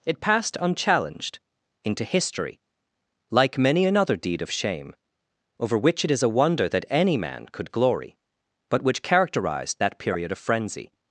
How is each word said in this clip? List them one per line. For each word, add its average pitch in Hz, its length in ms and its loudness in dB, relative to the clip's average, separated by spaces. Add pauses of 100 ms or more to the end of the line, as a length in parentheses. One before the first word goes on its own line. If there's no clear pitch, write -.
It 160 160 -2
passed 214 380 0
unchallenged 175 800 0 (440)
into 107 200 -2
history, 98 560 -2 (720)
like 131 280 2
many 143 280 2
another 190 300 2
deed 85 260 -4
of 80 100 -8
shame, 78 440 -6 (640)
over 117 180 0
which 151 260 2
it 160 80 0
is 127 120 2
a 127 60 2
wonder 123 400 2
that 92 200 -2
any 160 300 2
man 65 340 -8
could - 200 -10
glory, 113 440 0 (520)
but 131 140 0
which 131 200 0
characterized 95 760 0
that 101 200 0
period 85 320 -4
of 95 80 -4
frenzy. 110 520 -4 (200)